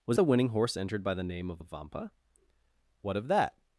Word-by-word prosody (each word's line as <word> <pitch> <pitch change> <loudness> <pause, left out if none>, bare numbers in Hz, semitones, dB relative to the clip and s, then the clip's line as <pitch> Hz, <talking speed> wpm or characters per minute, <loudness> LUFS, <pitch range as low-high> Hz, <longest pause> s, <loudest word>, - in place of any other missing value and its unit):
"Was 120 - +2
the - - +7
winning 125 -1 +4
horse 115 +2 +1
entered 95 +1 -4
by 95 - 0
the 95 0 -5
name 90 0 -6
of 85 -1 -12
of 80 +1 -19
Vampa?" 75 -2 -11 0.9
"What 100 0 -3
of 100 - -4
that?" - - +3
95 Hz, 220 wpm, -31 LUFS, 90-110 Hz, 0.9 s, the